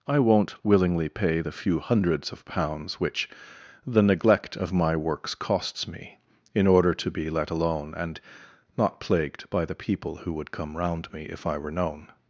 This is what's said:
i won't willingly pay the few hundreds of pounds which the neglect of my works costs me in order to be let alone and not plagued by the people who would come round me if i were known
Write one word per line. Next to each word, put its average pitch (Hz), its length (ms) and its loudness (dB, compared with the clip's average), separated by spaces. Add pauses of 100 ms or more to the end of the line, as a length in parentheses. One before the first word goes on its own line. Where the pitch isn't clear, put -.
i 143 120 2
won't 110 440 4
willingly 87 460 4
pay 82 320 0
the 78 100 -4
few 85 280 0
hundreds 85 520 0
of - 140 -16
pounds 78 540 -6
which - 300 -4 (560)
the 113 160 4
neglect 101 540 4
of 90 180 -4
my 82 220 2
works 78 400 -4
costs - 520 -4
me - 300 -14 (360)
in 98 140 4
order 90 260 6
to - 180 -4
be 80 180 -6
let 78 220 -4
alone 80 460 -2
and 82 240 -6 (580)
not - 220 0
plagued 80 520 -2
by 87 160 -2
the 82 100 -10
people 85 420 -4
who 85 160 -8
would 76 180 -8
come 76 240 -10
round 85 380 -4
me 78 100 -12
if - 220 -12
i 78 120 -2
were 76 140 -8
known 80 400 -6 (180)